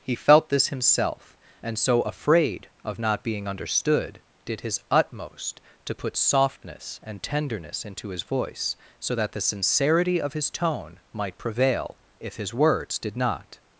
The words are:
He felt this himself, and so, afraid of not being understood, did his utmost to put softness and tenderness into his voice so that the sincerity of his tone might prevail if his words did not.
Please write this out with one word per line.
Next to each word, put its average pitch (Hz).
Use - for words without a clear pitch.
He -
felt 156
this 139
himself, -
and 110
so, 120
afraid 131
of 101
not 110
being 104
understood, 95
did 113
his 113
utmost -
to 113
put -
softness -
and 104
tenderness 117
into 101
his 92
voice -
so -
that 107
the 104
sincerity 160
of 143
his 151
tone 101
might 101
prevail 113
if 110
his 104
words 120
did 107
not. 120